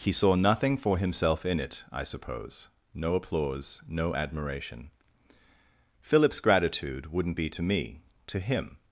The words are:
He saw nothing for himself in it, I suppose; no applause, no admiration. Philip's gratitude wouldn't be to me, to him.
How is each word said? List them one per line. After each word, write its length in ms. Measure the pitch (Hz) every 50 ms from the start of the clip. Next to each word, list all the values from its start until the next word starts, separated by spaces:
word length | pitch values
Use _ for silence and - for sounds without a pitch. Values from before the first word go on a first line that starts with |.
| -
He 80 | 101
saw 220 | 90 - - 98 92
nothing 440 | 92 92 101 107 110 - 135 139
for 200 | 135 - 107 95
himself 480 | 90 98 92 87 - 87 82 80 78 -
in 140 | 90 90 78
it, 240 | 67 - - - - -
I 120 | - 67 69
suppose; 640 | - - - - - 62 57 55 57 - - - - _ _ _ _ _
no 180 | 82 80 82 90
applause, 720 | 92 90 - 87 80 73 69 67 69 69 - - - -
no 280 | - 82 82 82 87 65
admiration. 800 | 69 78 69 78 76 73 71 67 69 - - 58 58 60 - _ _ _ _ _ _ _ _ - _ _ _ _ _ _ _ _ _ _ _ _ _
Philip's 400 | - - - 156 151 139 - -
gratitude 720 | - 110 98 92 85 82 - - - 71 65 67 67 76
wouldn't 240 | 78 90 87 87 82
be 160 | - 80 78
to 140 | - - 85
me, 380 | 90 101 90 64 55 69 73 - _ _ _ _ -
to 100 | - 98
him. 400 | 92 110 135 101 71 - 64 - _ _